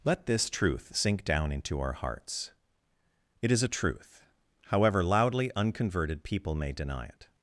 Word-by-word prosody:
Let 165 +5 +1
this 115 -2 +3
truth - - -1
sink 105 -1 +2
down 75 -5 +1
into 70 +1 -4
our 65 -1 -2
hearts. - - -6 0.9
It 115 - +2
is 125 - +6
a 130 - +3
truth, - - -4 0.4
however 100 -1 +5
loudly 120 +7 +3
unconverted 95 - -1
people 95 -6 -4
may 75 -2 -3
deny 70 -3 -6
it. - - -18
100 Hz, 155 wpm, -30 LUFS, 75-110 Hz, 0.9 s, is